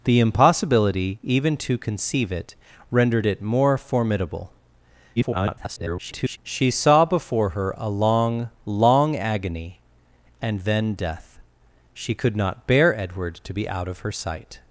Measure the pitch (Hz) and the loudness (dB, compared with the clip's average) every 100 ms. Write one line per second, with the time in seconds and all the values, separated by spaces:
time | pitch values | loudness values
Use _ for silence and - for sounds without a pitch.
0 | - 120 113 107 147 170 170 120 104 92 | 4 4 4 6 4 4 2 2 4 0
1 | 92 98 - 127 151 147 - 123 - 104 | -2 -4 -2 0 0 -2 -2 -4 -4 -6
2 | - 139 104 85 - - _ - - 120 | -4 -2 -2 -4 -8 -20 _ -20 -2 2
3 | 120 113 104 92 101 123 139 135 - 127 | 4 2 0 -2 -2 2 2 0 -2 0
4 | 113 101 85 87 87 _ _ _ _ _ | 0 0 -2 -6 -12 _ _ _ _ _
5 | _ - 120 104 98 - - - 85 87 | _ -2 -2 0 -2 -4 -12 -10 -8 -8
6 | - - - - - - 127 120 151 151 | -10 -8 -8 -8 -12 -2 0 2 4 4
7 | 165 180 - 117 104 90 95 - 110 101 | 4 0 -2 -2 0 -2 -6 -4 -6 0
8 | 107 113 117 117 117 _ - 104 113 135 | 2 2 0 -2 -8 _ -8 2 4 6
9 | 151 139 107 107 92 82 85 - _ _ | 2 -2 -2 -2 -4 -6 -10 -16 _ _
10 | _ _ _ _ 113 101 98 107 110 98 | _ _ _ _ -4 -4 0 0 0 -2
11 | 87 80 - - - _ _ _ _ - | -4 -6 -14 -20 -20 _ _ _ _ -12
12 | - 110 123 104 95 - - 127 170 113 | -6 -2 0 0 -2 -4 2 4 4 2
13 | 92 92 87 80 - 95 95 92 90 90 | -6 -6 -6 -8 -8 -6 -4 -4 -6 -6
14 | - - - 80 - - _ | -8 -6 -8 -8 -12 -20 _